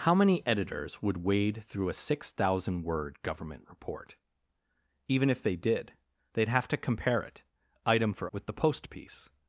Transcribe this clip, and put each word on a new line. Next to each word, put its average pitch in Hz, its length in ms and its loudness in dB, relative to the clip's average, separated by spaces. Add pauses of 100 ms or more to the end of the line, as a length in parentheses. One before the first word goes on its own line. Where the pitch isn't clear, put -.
How 170 100 6
many 196 320 6
editors 95 560 -2
would 101 140 0
wade 101 460 0
through 95 240 -4
a 85 60 -2
six - 380 -4
thousand 92 500 0
word 80 400 -4
government 80 480 -8
report? - 460 -12 (920)
Even 135 220 4
if 123 140 0
they 95 120 2
did, 110 380 -2 (400)
they'd 110 140 2
have 123 220 0
to - 60 0
compare 120 460 0
it, - 220 -16 (420)
item 113 300 2
for 90 160 -8
with 101 140 -8
the - 80 -6
Post - 360 0
piece." - 400 -16 (200)